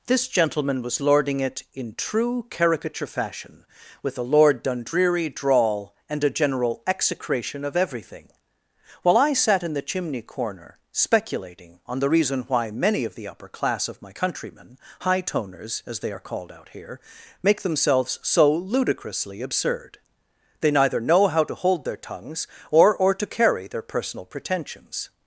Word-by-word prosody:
This 255 +1 +3
gentleman 150 - +1
was 120 0 -2
lording 145 -1 +3
it 130 -1 -3
in 120 -5 -8
true 240 +2 -1
caricature 170 -2 0
fashion, - - -7 0.4
with 135 -2 -5
a 125 - -2
Lord 145 0 +5
Dundreary 165 +7 0
drawl 115 -8 +1 0.2
and 150 0 -4
a 145 - +5
general 130 -5 0
execration 140 -7 -1
of 145 +4 -3
everything; 140 - -4 0.7
while 175 - +6
I 285 +5 +5
sat 215 -8 +4
in 170 -3 -4
the 140 -1 -3
chimney 155 - -4
corner, 105 -8 -8
speculating 90 -1 -1
on 125 +2 -5
the 140 +1 +1
reason 140 -5 +2
why 120 -4 0
many 200 - +1
of - - -7
the - - -10
upper - - -14
class - - -1
of - - -12
my - - -15
countrymen 170 -7 -6 0.2
"High 185 0 +2
Toners," 110 - -5
as - - -6
they - - -5
are - - -9
called - - -9
out - - -20
here - - -13 0.4
make 205 +2 +3
themselves 140 -7 +2
so 150 -3 +5
ludicrously 195 +11 -2
absurd. - - -2 0.6
They 155 - +4
neither 135 -4 +3
know 170 - +5
how 160 -5 +3
to - - -7
hold 185 -3 0
their - - -4
tongues 160 +1 -7 0.2
or 170 +7 +7
or 190 +1 +3
to 210 - -3
carry 230 +2 +2
their 480 -2 -6
personal 460 - -6
pretensions. 185 -6 -6
150 Hz, 160 wpm, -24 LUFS, 130-185 Hz, 0.7 s, or